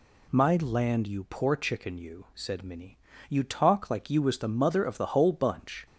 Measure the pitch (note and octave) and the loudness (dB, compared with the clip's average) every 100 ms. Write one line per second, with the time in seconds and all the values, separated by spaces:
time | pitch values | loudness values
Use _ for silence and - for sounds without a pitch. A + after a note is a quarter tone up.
0 | _ _ - C3 C#3+ F3 D3 A#2 A#2+ A#2 | _ _ -2 2 4 2 2 0 2 0
1 | G#2 G2+ G2 - C3+ C#3+ - A#2 G2+ F2+ | 0 -6 -8 -2 -2 0 -2 -4 -6 -10
2 | E2 F2 - - - F#2 F2+ E2+ F#2 - | -12 -14 -18 -12 -8 -8 -8 -12 -16 -20
3 | _ - - C#3 C3 - D#3+ G3+ - G#2+ | _ -20 -4 -2 -2 4 4 4 0 -6
4 | - D3 C3+ - A2+ A2+ D3 F#3 D#3+ A2 | 0 2 2 0 -2 2 2 2 -2 -4
5 | - C3+ F3 E3+ B2 E2 - - - | 0 4 4 4 -2 -2 -12 -16 -16